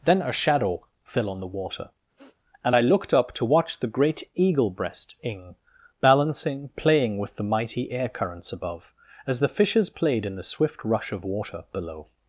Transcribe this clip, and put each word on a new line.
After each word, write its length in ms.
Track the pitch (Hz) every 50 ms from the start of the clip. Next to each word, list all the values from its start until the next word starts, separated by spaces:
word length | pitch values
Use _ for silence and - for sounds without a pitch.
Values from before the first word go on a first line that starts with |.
| -
Then 180 | 160 180 196
a 100 | 147 127
shadow 560 | 117 - - 160 147 143 113 95 87 - _ _ _ _ _
fell 260 | - - 131 107 101
on 120 | 95 92
the 60 | 95
water, 420 | 92 95 98 95 87 - - - - _ _ _ _ _ _ - - _ _ _ _ _ _ -
and 120 | 202 -
I 60 | 123
looked 300 | 120 123 185 202 - -
up 200 | - 139 - - -
to 100 | - 123
watch 360 | 113 139 170 165 - - -
the 80 | - 113
great 360 | 107 123 139 156 156 - - _ _
eagle 340 | - 185 190 170 139 120 101
breast 460 | 92 - 95 87 - - - - - _ -
ing, 320 | 123 107 95 92 90 87 _ _ _ _ _ _ _ _ _
balancing, 720 | - 131 135 139 147 156 147 - - 156 139 139 143 131 _
playing 420 | - - 156 156 147 131 110 104 98
with 180 | 101 - _
the 80 | - 107
mighty 460 | 101 110 110 117 110 - 123 123 -
air 180 | 127 123 131 117
currents 440 | - - 107 90 87 85 - -
above, 400 | - 87 90 87 87 85 - - _ _ _ _ - - -
as 140 | - 131 120
the 80 | 143 139
fishes 420 | - - 208 208 - 226 196 -
played 360 | _ - 170 151 131 110 101
in 100 | 98 95
the 60 | 95 90
swift 400 | - - - 151 151 - - -
rush 280 | 110 110 107 - -
of 120 | 110 92 87
water 400 | 95 95 104 104 - - 90 - _
below. 380 | - 98 87 82 80 78 76 _ _ _ _